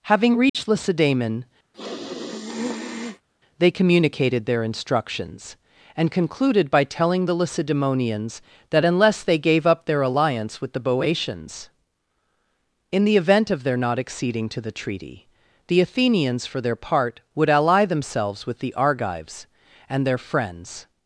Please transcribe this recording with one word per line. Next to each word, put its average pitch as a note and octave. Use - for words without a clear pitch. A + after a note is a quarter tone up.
Having A#3
reached B3+
Lacedaemon, C#3
they F3
communicated C#3+
their A#2+
instructions, -
and D#3+
concluded F#3+
by C#3+
telling F3
the F3
Lacedaemonians C3+
that D#3
unless F#3
they E3+
gave D#3+
up E3
their D3
alliance B2+
with C3
the C3
Boeotians, B2+
in F#3+
the G#3+
event G3
of C#3+
their B2+
not A#2+
acceding A#2
to B2
the A2
treaty, F2+
the F3
Athenians F3+
for -
their A#2
part B2+
would D#3
ally E3
themselves B2+
with B2
the C3
Argives A#2+
and C3+
their B2+
friends. F#2+